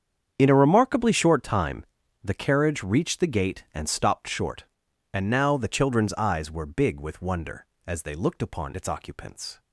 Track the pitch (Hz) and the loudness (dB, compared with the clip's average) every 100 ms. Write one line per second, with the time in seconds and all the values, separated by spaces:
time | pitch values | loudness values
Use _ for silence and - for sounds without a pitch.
0 | _ _ _ - 135 139 139 202 262 254 | _ _ _ 2 6 8 8 6 4 2
1 | 233 185 165 151 - 104 76 60 - _ | 2 4 4 2 2 0 0 -6 -14 _
2 | _ _ - - - 139 151 147 92 117 | _ _ -8 -4 0 2 2 0 0 0
3 | 170 - 175 107 95 - _ 76 76 - | 0 -2 0 0 -2 -4 _ -8 -6 0
4 | 107 - - - 85 62 _ _ _ _ | 0 0 -6 -6 -6 -6 _ _ _ _
5 | _ 98 98 127 143 143 107 - 139 117 | _ -4 -2 0 0 0 -2 -2 0 2
6 | 107 - 107 82 78 80 76 73 139 71 | 0 0 -2 -2 -4 -10 -8 -2 -2 -2
7 | 76 - 90 90 78 - _ _ - 85 | -10 -8 -4 -4 -6 -14 _ _ -10 -8
8 | 76 76 113 - 107 - 71 92 - 78 | -8 -6 -6 -4 -8 -8 -8 -8 -8 -8
9 | - - - - - - _ | -10 -16 -18 -16 -18 -18 _